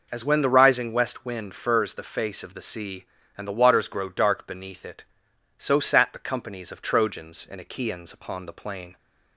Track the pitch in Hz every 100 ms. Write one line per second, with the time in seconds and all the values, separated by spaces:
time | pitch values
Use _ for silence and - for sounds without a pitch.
0 | _ 120 123 151 139 127 135 123 117 117
1 | 120 - 127 120 101 - 123 113 104 -
2 | - - 110 101 90 95 - 113 104 95
3 | _ _ _ - 104 107 123 117 104 104
4 | 95 95 104 98 - 92 95 92 90 -
5 | - _ _ _ _ _ - 143 - 135
6 | 123 - - 127 113 98 90 95 - 123
7 | 107 90 80 80 - 98 - - 120 90
8 | 85 - - 92 87 - 107 98 87 -
9 | _ _ _